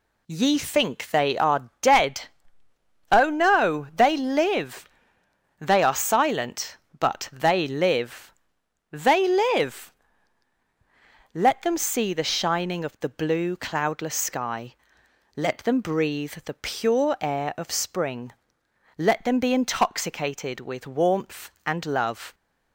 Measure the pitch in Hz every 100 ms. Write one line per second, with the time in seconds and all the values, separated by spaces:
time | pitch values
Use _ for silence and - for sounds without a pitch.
0 | _ _ - 160 262 294 - 294 208 123
1 | - 151 143 127 156 143 123 _ 262 269
2 | 143 - - _ - - - _ _ _
3 | _ 214 294 302 349 392 202 151 143 160
4 | 247 311 262 277 349 339 135 - - _
5 | _ _ _ _ _ _ 151 196 143 139
6 | - 220 302 175 120 - - - _ -
7 | 139 - - 135 160 185 147 139 180 135
8 | 120 - - _ _ _ _ _ _ 151
9 | 185 339 370 370 466 349 139 - - _
10 | _ _ _ _ _ _ _ _ _ _
11 | _ _ _ 160 233 - 349 339 - -
12 | 208 160 151 - 175 170 180 175 156 _
13 | 147 - 156 165 175 180 - 151 151 156
14 | 156 - - 135 120 117 120 _ _ _
15 | _ _ _ - 160 - - 262 - 156
16 | 156 147 147 - - 143 - - 226 240
17 | 294 285 147 143 143 - - - - 185
18 | 147 123 123 _ _ _ _ _ _ -
19 | 175 - 240 247 247 254 247 - - -
20 | - - 143 139 135 127 127 127 139 131
21 | 175 190 190 - - _ - 165 160 135
22 | 117 117 - _ _ _ _